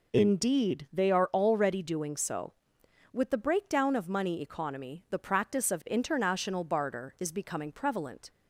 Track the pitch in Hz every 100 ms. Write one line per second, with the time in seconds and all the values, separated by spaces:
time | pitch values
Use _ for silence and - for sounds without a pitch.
0 | _ - 208 196 233 277 214 139 147 165
1 | 190 185 185 190 208 220 202 190 160 156
2 | 147 147 - 101 - _ _ _ _ _
3 | _ - 262 240 269 370 _ 285 269 269
4 | 170 196 190 170 147 - 156 135 131 147
5 | _ 185 - 190 220 269 - 175 - 220
6 | 247 302 190 185 - 185 160 156 143 123
7 | 131 - 180 175 - 170 151 - 285 220
8 | 143 107 - _